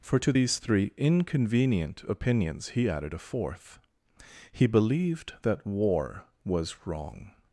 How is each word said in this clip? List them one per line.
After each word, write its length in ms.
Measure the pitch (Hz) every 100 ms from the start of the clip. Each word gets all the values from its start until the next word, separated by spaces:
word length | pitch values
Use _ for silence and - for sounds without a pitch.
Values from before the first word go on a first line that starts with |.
For 180 | - 135
to 160 | -
these 280 | 131 127 -
three 340 | - 101 101 -
inconvenient 1040 | 139 175 175 151 113 120 131 101 78 -
opinions 640 | - 101 123 120 82 76 -
he 200 | 123 120
added 260 | 76 73
a 40 | 85
fourth: 600 | - 127 78 69 - - _ _ _ _ - - -
he 140 | - 123
believed 680 | 110 110 147 180 165 - -
that 220 | 117 101 104
war 600 | 101 104 85 65 69 - _
was 420 | - 87 80 - -
wrong. 480 | 78 76 - - _ _